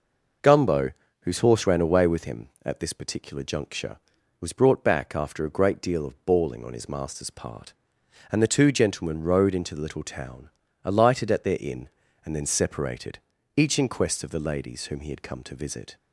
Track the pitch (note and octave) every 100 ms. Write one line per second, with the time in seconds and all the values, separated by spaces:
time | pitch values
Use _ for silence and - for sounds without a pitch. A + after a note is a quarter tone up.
0 | _ _ _ _ C#3+ D3 A#2 C#2+ C2+ -
1 | _ _ - F2 A#2 A2+ - E2+ E2+ F2+
2 | F2 E2 - A1+ A#1 _ - C2 D#2 -
3 | D2+ - - D2 C#2 D2+ C#2 - G#1 -
4 | _ _ _ _ E2+ - C3 - - D#2
5 | - D#2+ D2 - D#2 - G2 - - E2+
6 | C#2+ - - F2+ D#2+ A1+ A#1+ A#1+ - C#2+
7 | C2+ - - - B1 A1 - _ _ _
8 | _ _ - G#2 A2 - C#3+ B2+ A2 -
9 | E2+ D#2 D#2+ F#2 G2 F#2 E2+ D2+ D#2 D#2
10 | D2+ - B1+ B1+ D2+ _ _ _ F#2 G2+
11 | A#2 B2+ G#2+ G#2+ G2 F2 C#2 B1+ B1+ _
12 | _ _ - D#2 D2 - F2 - C2+ B1
13 | - - _ _ _ - D3+ - C3 -
14 | F2 - - E2 D2+ D2 B1+ B1 - C#2+
15 | D2+ C2+ - B1+ - C2 C#2+ B1 G1+ -
16 | _